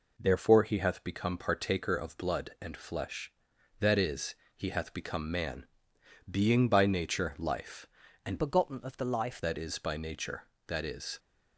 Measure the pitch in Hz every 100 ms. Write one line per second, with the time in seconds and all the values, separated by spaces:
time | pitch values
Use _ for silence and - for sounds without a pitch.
0 | _ _ 95 92 - 110 107 101 92 -
1 | - - 95 87 - 85 - 95 - 87
2 | 80 - 90 80 69 - 87 78 - 82
3 | 71 - - _ _ _ _ _ 104 101
4 | 90 71 - - _ _ 95 87 - -
5 | - 85 78 87 78 65 - _ _ _
6 | - - - 101 104 120 123 101 101 92
7 | 82 - 85 - 82 69 - - - _
8 | - _ - 90 143 185 - 131 117 -
9 | 127 120 117 - 85 76 80 - 80 76
10 | 80 80 - - - _ - 80 78 -
11 | - - _ _ _